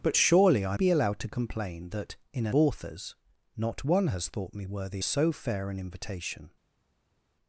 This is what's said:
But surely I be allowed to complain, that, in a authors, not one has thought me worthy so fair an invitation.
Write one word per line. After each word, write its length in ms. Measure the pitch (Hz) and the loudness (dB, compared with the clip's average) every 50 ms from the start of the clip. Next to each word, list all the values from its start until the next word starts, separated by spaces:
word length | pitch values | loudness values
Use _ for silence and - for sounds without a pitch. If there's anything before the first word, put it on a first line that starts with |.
| - | 0
But 120 | 165 - | 2 2
surely 500 | - - - 165 180 202 190 143 104 98 | 2 4 6 6 8 8 8 6 4 2
I 120 | 95 | 0
be 180 | 98 - 190 180 | 0 2 2 4
allowed 280 | 175 151 120 101 104 - | 4 4 2 2 0 -2
to 80 | - 113 | -6 -4
complain, 600 | - 127 120 113 - 110 107 92 85 82 87 90 | -2 -4 -4 -2 -4 -6 -4 -6 -6 -8 -8 -6
that, 280 | 107 107 98 - - - _ _ | -6 -6 -6 -6 -12 -20 _ _
in 120 | - 127 113 | -4 -2 -2
a 80 | 107 107 | 2 4
authors, 640 | 147 160 147 - - - 82 78 - - - - _ _ _ _ _ _ _ _ | 4 4 4 2 -2 -10 -10 -10 -10 -12 -14 -14 _ _ _ _ _ _ _ _
not 280 | 110 113 117 110 - - | -2 -2 -2 -2 -2 0
one 240 | 139 170 196 196 147 | 2 2 2 2 2
has 200 | 98 87 - - | 0 -2 -4 -6
thought 260 | - 107 95 - - | -6 -6 -6 -6 -6
me 120 | 104 98 | -8 -8
worthy 360 | 95 104 101 95 95 95 98 | -6 -6 -6 -6 -6 -6 -6
so 320 | 92 - - 139 156 170 | -4 -2 0 2 2 0
fair 380 | 151 - - 123 107 98 98 98 | 0 -2 -4 -4 -4 -2 -4 -4
an 80 | 98 98 | -4 -6
invitation. 720 | 92 90 85 - - - 101 90 - - - - 76 78 _ _ _ _ _ _ _ _ _ _ _ _ _ _ _ _ _ _ _ | -6 -8 -8 -10 -8 -8 -8 -6 -8 -10 -10 -10 -14 -18 _ _ _ _ _ _ _ _ _ _ _ _ _ _ _ _ _ _ _